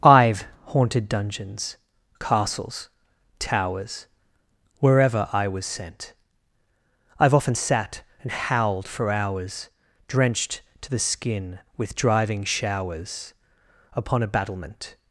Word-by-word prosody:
"I've 125 -9 +9 0.2
haunted 125 -5 +2
dungeons, 105 -1 -4 0.4
castles, - - -1 0.5
towers, 95 +1 -3 0.7
Wherever 135 -6 +5
I 100 0 +1
was 95 -1 -5
sent: - - -9 1.0
I've 145 0 +7
often 135 -3 +4
sat 115 - 0 0.2
and - - -7
howled 105 -5 0
for 115 -3 -3
hours, 100 -2 -3 0.4
Drenched 125 -5 +1 0.2
to - - -13
the - - -1
skin 95 -5 -2 0.2
with 105 -4 -5
driving 110 -3 +2
showers, 95 -4 -3 0.6
Upon 125 - -1
a 115 - 0
battlement. 95 -4 -5
105 Hz, 105 wpm, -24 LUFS, 95-120 Hz, 1.0 s, I've